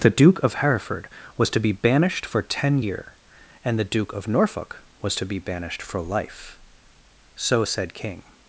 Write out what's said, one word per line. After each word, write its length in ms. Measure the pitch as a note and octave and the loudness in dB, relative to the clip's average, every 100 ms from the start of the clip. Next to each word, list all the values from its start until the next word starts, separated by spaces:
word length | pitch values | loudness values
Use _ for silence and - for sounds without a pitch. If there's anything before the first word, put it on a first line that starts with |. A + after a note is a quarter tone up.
The 80 | A2+ | 4
Duke 320 | G2 D3+ F#3 | 8 8 8
of 140 | B2+ | 0
Hereford 520 | - D3 A2+ - F#2+ - - - - | 0 0 0 -4 -10 -10 -18 -16 -2
was 140 | A2+ | 0
to 80 | A#2 | 2
be 120 | G#2+ | 0
banished 540 | G2 A#2 C3+ F3+ - | 2 2 4 2 0
for 160 | - A2 | -2 -4
ten 400 | - - C#3+ C#3 | -2 -2 2 2
year, 380 | G#2+ F2+ - - _ - - - B2 | 0 -6 -10 -20 _ -20 -20 -8 -2
and 120 | A2+ | -2
the 60 | |
Duke 300 | G2+ A2+ G2+ | 0 0 -2
of 160 | G#2 G#2+ | -6 0
Norfolk 520 | A#2+ G#3 - D#2 - - - | 2 2 -2 -10 -16 -20 -8
was 120 | G2+ - | -4 -4
to 100 | F#2+ | -4
be 140 | G2 | -6
banished 420 | - F2+ E2+ - | -6 -8 -8 -10
for 180 | - F#2+ | -8 -6
life. 580 | E2 G2+ - - - - - - - - _ _ _ - | -2 -4 -4 -14 -18 -20 -20 -20 -20 -20 _ _ _ -8
So 300 | - A#2+ G#2 | 0 0 0
said 280 | - F2+ | -4 -6
King. 300 | - A2 F2+ - _ | -8 -12 -12 -18 _